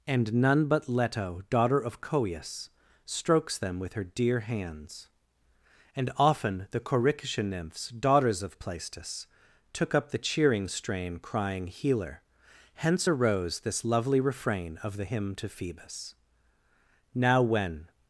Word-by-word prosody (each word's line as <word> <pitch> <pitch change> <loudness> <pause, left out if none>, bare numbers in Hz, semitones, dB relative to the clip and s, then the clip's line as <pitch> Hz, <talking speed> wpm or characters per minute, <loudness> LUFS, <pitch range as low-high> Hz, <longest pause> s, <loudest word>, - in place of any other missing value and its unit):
And 120 -6 +1
none 135 +5 +6
but 150 -2 +1
Leto, 115 -7 -1
daughter 125 +3 +4
of 120 -4 -7
Coeus, 105 - -3 0.4
strokes 160 -2 +2
them 90 -2 -5
with 95 -1 -7
her 105 - -4
dear 120 +6 0
hands. 90 -10 -8 0.9
And 130 -2 -1
often 110 -10 +3
the 120 - -1
Corycian 130 -3 +1
nymphs, 85 -4 -7
daughters 125 -3 +4
of 95 -5 -9
Pleistus, - - -8 0.5
took - - -2
up - - +2
the - - -1
cheering 130 -11 +3
strain 90 -1 -5
crying 95 -4 -4
"Healer"; 110 - -2 0.5
hence 175 +3 +2
arose 110 - +2
this - - -2
lovely 115 +4 +3
refrain 95 -11 -2
of 105 -2 -5
the 100 -1 -5
hymn 100 -3 -4
to 110 +2 -7
Phoebus. 90 -4 -10 1.0
Now 125 +1 +5
when 95 -10 0
115 Hz, 135 wpm, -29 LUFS, 95-130 Hz, 1.0 s, none